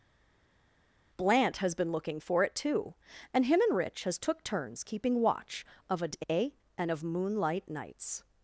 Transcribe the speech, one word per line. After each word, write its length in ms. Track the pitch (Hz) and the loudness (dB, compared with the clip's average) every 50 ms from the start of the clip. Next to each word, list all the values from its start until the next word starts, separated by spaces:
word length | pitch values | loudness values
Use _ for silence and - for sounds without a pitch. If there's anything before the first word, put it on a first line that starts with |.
| _ _ _ _ _ _ _ _ _ _ _ _ _ _ _ _ _ _ _ _ _ _ _ | _ _ _ _ _ _ _ _ _ _ _ _ _ _ _ _ _ _ _ _ _ _ _
Blant 420 | - 185 190 226 262 247 185 - - | 0 2 4 6 6 4 2 0 0
has 160 | 202 185 165 | -2 -2 0
been 160 | - 175 165 | 0 -2 0
looking 280 | 165 160 - 170 156 156 | 0 -4 -4 -4 -8 -6
for 240 | - - 175 170 | -2 0 2 2
it, 120 | 165 - _ | 2 2 _
too, 400 | - - 294 294 175 - - - _ _ - - - - - | -4 -2 0 0 0 -2 -4 -14 _ _ -20 -20 -20 -18 0
and 120 | - 262 254 | 0 2 4
him 160 | 240 311 359 | 4 4 4
and 160 | 466 453 277 | 6 4 4
Rich 280 | 185 156 - _ - - | 2 0 -2 _ -6 -4
has 140 | 185 175 - | -4 -4 -2
took 240 | - - 320 - | -2 -4 -4 -4
turns 400 | _ - 226 170 135 107 117 - | _ -4 -4 -4 -4 -6 -8 -12
keeping 380 | - - 220 208 - 247 247 240 | -10 -8 -8 -2 0 0 2 4
watch 440 | 233 214 - - - _ - - - - - - _ - | 4 2 2 0 -6 _ -14 -14 -14 -16 -20 -20 _ -4
of 140 | 190 165 | -2 -2
a 60 | 175 | -2
day, 480 | 160 147 - - - 160 175 233 285 _ _ _ _ _ - | -6 -6 -8 -4 0 0 0 0 -2 _ _ _ _ _ -4
and 120 | 175 170 | -2 0
of 140 | 165 147 160 | 0 -2 -2
moonlight 640 | 170 165 180 185 196 214 214 180 156 165 190 _ - | -2 -2 -2 -2 0 0 0 0 0 -2 -2 _ -6
nights. 540 | 156 147 110 78 - _ - - - - _ _ _ _ | -8 -8 -8 -10 -14 _ -10 -10 -10 -10 _ _ _ _